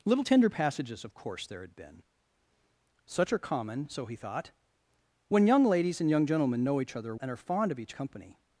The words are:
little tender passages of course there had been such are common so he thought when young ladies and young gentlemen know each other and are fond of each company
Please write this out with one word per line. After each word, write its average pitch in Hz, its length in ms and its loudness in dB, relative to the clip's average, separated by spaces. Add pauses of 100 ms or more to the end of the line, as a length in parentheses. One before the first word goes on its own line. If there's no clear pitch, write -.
little 254 200 2
tender 262 280 6
passages 131 560 -4
of 110 100 -16
course - 320 -10
there 92 160 -12
had 87 120 -18
been 80 280 -20 (1040)
such - 260 -2
are 214 60 -2
common 127 500 -6
so 127 180 -10
he 113 100 -10
thought 117 340 -10 (760)
when 208 180 6
young 269 180 6
ladies 175 360 2
and 160 80 2
young 151 160 4
gentlemen 135 400 0
know 139 160 0
each 127 160 -6
other 113 240 -8
and 131 80 -8
are 123 80 -8
fond 190 340 -2
of 131 80 -6
each 110 160 -14
company - 520 -12 (180)